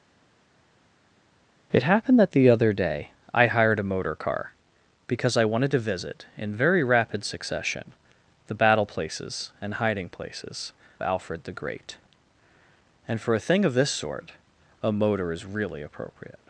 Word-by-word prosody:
It - - +5
happened 225 - +5
that 200 -4 +5
the 130 -2 +7
other 115 -2 +5
day - - -3 0.2
I 120 +1 +7
hired 110 -1 +4
a - - -2
motor 95 -1 -3
car, - - -5 0.6
because 125 -1 0
I 115 - +5
wanted 115 +6 0
to 140 - +3
visit 110 -6 -6
in 105 -1 -7
very 160 - +3
rapid 115 -4 +2
succession - - -5 0.6
the 110 - -5
battle 110 -1 +5
places 105 - -7
and 105 +1 -7
hiding 110 -6 -2
places - - -11 0.3
Alfred 90 -3 -4
the - - -10
Great; - - -10 1.1
and 115 -2 -3
for 115 - 0
a 110 - -3
thing 185 +4 +3
of 150 -8 +1
this 135 +3 +3
sort - - -6 0.5
a 110 - 0
motor 100 -5 0
is 85 - -9
really 100 -6 -6
appropriate. 75 - -15
110 Hz, 150 wpm, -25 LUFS, 105-125 Hz, 1.1 s, the